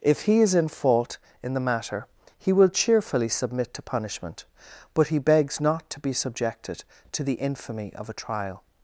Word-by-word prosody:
If 150 0 +3
he 215 +2 +5
is 205 -4 +5
in 170 -2 +4
fault 125 -6 +1 0.2
in 125 - -5
the 135 - -1
matter 120 -2 -2 0.3
he 190 - +1
will 190 -1 +8
cheerfully 195 - +3
submit 125 +1 -2
to - - -9
punishment, 105 -8 -6 0.5
but 155 -2 +4
he 155 -1 +1
begs 150 0 +3
not 155 +2 0
to 145 - -8
be 135 -2 -3
subjected 120 -3 -4 0.3
to - - -2
the 135 -2 -1
infamy 120 -6 -6
of 105 - -11
a 110 - -8
trial. 100 -4 -7
130 Hz, 185 wpm, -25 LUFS, 115-155 Hz, 0.5 s, will